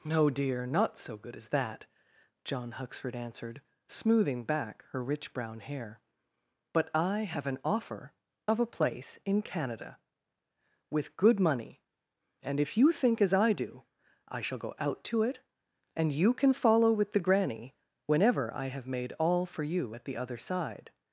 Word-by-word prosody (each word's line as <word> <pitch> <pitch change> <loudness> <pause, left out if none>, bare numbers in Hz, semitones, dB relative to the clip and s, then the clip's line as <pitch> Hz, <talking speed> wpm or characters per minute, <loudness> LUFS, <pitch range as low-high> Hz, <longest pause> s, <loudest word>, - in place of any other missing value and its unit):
"No, 155 -1 +4
dear, 130 -2 -1
not 125 - +1
so - - -7
good - - -13
as - - -14
that," - - -2 0.6
John 125 -3 -5
Huxford 130 +1 -7
answered, 120 +2 -9 0.3
smoothing 205 - +2
back 145 -7 -3
her 130 -2 -4
rich 145 +3 -4
brown 115 -3 -7
hair; 115 -2 -9 0.7
"but 160 -1 +2
I 195 +7 +1
have 150 -7 -5
an 135 -1 -3
offer 225 +2 -3 0.4
of 220 +1 +3
a 240 - +4
place 235 - -3
in 200 +1 +2
Canada, 130 - -6 0.9
with 150 -1 -3
good 215 +1 +6
money, 150 - 0 0.6
and 140 0 -3
if 145 +7 0
you 280 +8 +8
think 240 -8 +2
as 195 -3 +5
I 210 +3 +5
do, - - -7 0.4
I - - -6
shall - - -2
go - - -7
out - - -2
to 230 -1 +1
it, 245 +5 -1 0.5
and 160 -1 +1
you 180 - +4
can 270 +1 +5
follow 230 -3 +6
with 210 -2 +1
the 205 - +3
granny 170 - +1 0.3
whenever 185 +11 +4
I 135 -1 -3
have 130 -1 -8
made 125 -1 -4
all 175 +2 +3
for 165 -3 -6
you 150 -8 -2
at 120 +1 -12
the 135 - -6
other 125 0 -5
side. 175 +5 -5
155 Hz, 170 wpm, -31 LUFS, 130-205 Hz, 0.9 s, you